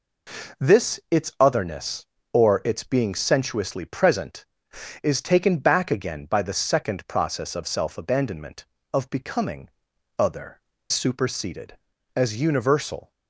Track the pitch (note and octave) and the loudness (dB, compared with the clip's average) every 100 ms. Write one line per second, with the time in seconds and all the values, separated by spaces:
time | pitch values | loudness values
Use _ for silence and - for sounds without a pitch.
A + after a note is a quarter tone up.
0 | _ _ - - - - C3+ A3 - - | _ _ -18 -16 -16 -4 6 6 6 -8
1 | _ E3 - _ C3+ B2 F2+ D2 - - | _ 0 0 _ 4 4 -4 -6 -10 -12
2 | _ _ _ A#2+ A2 G2 A#2+ A2 - C3 | _ _ _ 4 6 4 0 -4 0 0
3 | A2 F#2 - C#3+ C3 A#2 F#2+ F#2 E2 - | 0 -2 0 0 2 -4 -6 -8 -12 2
4 | F#3 A2 C#2+ - _ _ _ - - - | 2 2 -6 -14 _ _ _ -18 -18 -4
5 | D3+ C3+ - F3+ F#3+ E3+ D3 E3+ F3 A2 | -2 -2 2 2 4 2 4 2 0 -4
6 | F2+ D#2 D2 G#2+ F#2+ F2 - D#3 - F#2+ | -4 -8 -2 -2 0 -4 -2 -2 -2 -8
7 | - G2+ D#2+ - D#2 F2 D#2+ - D#2+ - | -4 -2 -2 -4 -8 -8 -6 -4 -4 -6
8 | E2+ C3 C3 D#2+ C#2+ - _ _ _ C#3 | -4 -2 -2 -8 -12 -18 _ _ _ -4
9 | C3 C3+ - - E3 C#2+ C2 _ _ _ | -4 -8 -4 -4 -4 -6 -14 _ _ _
10 | _ - G2+ D2 C#2 - _ _ _ - | _ -2 -2 -2 -14 -18 _ _ _ -4
11 | C3+ B2+ B2+ - F#2+ D#2 - - _ _ | -2 -2 -4 -4 -8 -10 -16 -20 _ _
12 | _ - B2 G#2+ D#3+ C#3 A#2 D3 - - | _ -2 -2 0 0 0 2 0 0 -12
13 | - _ | -14 _